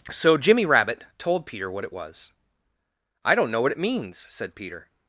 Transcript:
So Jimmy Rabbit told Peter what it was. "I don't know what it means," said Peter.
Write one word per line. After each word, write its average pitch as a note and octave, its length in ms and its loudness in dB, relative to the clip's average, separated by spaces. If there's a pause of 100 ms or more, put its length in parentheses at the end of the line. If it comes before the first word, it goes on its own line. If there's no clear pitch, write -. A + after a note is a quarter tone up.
So D#3+ 280 4
Jimmy G#3 280 4
Rabbit A#2+ 400 4 (120)
told F3 280 -2
Peter F#2+ 240 -8
what G2 140 -6
it - 100 -10
was. E2 400 -12 (920)
"I C3+ 100 2
don't E3+ 180 0
know A2+ 100 0
what C3+ 100 2
it - 60 -6
means," E3 500 -6
said F#2+ 260 -10
Peter. F2 360 -14 (180)